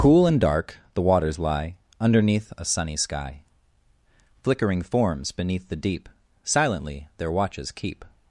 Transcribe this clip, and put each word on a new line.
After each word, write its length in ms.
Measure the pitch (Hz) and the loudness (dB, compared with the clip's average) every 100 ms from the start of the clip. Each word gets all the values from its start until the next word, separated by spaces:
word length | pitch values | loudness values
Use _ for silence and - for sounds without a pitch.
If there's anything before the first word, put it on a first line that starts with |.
Cool 240 | 139 165 | 8 6
and 160 | 175 147 | 6 4
dark 380 | 87 76 - - _ | 4 2 -2 -18 _
the 60 | - | -2
waters 340 | 90 92 78 78 | 2 4 2 -2
lie 380 | 80 76 80 90 _ _ | -4 -4 -6 -12 _ _
Underneath 520 | 113 113 107 104 107 - | 2 4 4 0 -4 -12
a 80 | |
sunny 320 | 85 - 80 76 | -6 -4 -4 -6
sky. 440 | - 76 67 71 _ _ _ _ _ _ _ _ _ _ | -6 -6 -10 -14 _ _ _ _ _ _ _ _ _ _
Flickering 380 | - 131 107 90 | -4 0 0 -2
forms 500 | 85 123 107 71 69 | -2 0 0 -2 -8
beneath 380 | - 90 92 - | -6 -4 -4 -6
the 60 | |
deep, 340 | 78 98 87 - _ _ _ | -6 -4 -4 -10 _ _ _
Silently 680 | - 143 151 90 76 71 73 - | -2 0 0 -2 -8 -12 -16 -8
their 120 | 82 | -4
watches 400 | 87 98 - 67 | -2 -2 -4 -14
keep. 320 | - 101 - - _ _ | -10 -10 -10 -20 _ _